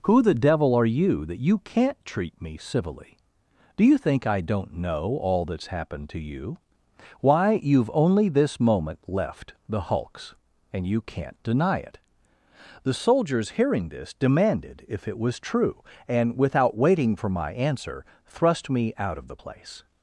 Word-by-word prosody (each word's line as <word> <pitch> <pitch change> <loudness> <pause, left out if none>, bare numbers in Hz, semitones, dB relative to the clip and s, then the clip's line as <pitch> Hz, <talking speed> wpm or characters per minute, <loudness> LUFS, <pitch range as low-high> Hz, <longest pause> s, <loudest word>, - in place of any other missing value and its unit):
Who 240 +7 +6
the 200 - +5
devil 145 0 +4
are 120 -1 +4
you 115 - +1
that 85 +3 -9
you 195 - +2
can't 255 +8 -1
treat 90 -7 -8
me 80 -2 -11
civilly? - - -7 0.6
Do 200 - +3
you 280 +4 +8
think 140 - 0
I 105 -3 0
don't 95 +1 -4
know 85 0 -3
all 90 -2 0
that's - - -9
happened 75 0 -9
to 80 - -9
you? 75 -4 -10 0.6
Why, 180 +10 +4
you've 135 -6 +3
only 185 +7 +4
this 145 -4 +1
moment 105 -10 +1
left - - -6 0.2
the - - -3
hulks, - - -6 0.4
and 90 -2 -5
you 110 +4 -1
can't - - -12
deny - - +1
it.', - - -14 0.8
The 130 -1 -1
soldiers, 180 - +1
hearing 230 - +1
this, - - -13
demanded 170 +11 +1
if - - -8
it - - -7
was 120 +1 -2
true; 235 -1 -2 0.2
and, 120 -1 0
without 130 -2 +3
waiting 130 - +3
for 105 - -5
my 85 -5 -4
answer, 130 0 -4 0.2
thrust 165 -4 0
me 115 -3 -1
out 100 -7 -5
of 65 - -17
the - - -15
place. - - -16
125 Hz, 170 wpm, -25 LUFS, -, 0.8 s, you